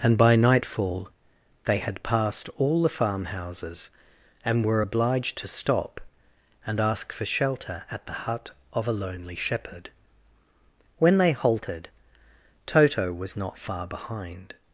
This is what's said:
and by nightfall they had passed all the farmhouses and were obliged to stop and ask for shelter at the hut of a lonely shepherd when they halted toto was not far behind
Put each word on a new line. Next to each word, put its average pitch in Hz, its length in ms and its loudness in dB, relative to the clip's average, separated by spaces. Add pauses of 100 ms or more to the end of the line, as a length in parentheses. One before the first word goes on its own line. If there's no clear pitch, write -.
and 117 140 6
by 117 180 8
nightfall 113 720 2 (560)
they 107 120 2
had 104 260 -6
passed 110 540 -2
all 151 240 0
the 165 140 0
farmhouses 90 960 -4 (520)
and 117 220 0
were 110 160 2
obliged 117 580 0
to - 100 -10
stop - 520 -2 (680)
and 107 140 -2
ask 110 320 -2
for - 140 -6
shelter 131 680 -4
at - 140 -10
the - 200 -10
hut 117 260 -6 (200)
of 113 160 -2
a 117 60 0
lonely 90 420 -6
shepherd - 540 -6 (1080)
when 180 200 6
they 180 140 6
halted 110 580 0 (760)
toto 135 460 4
was 90 240 -8
not 95 220 -6
far 90 280 -6
behind 92 680 -10 (200)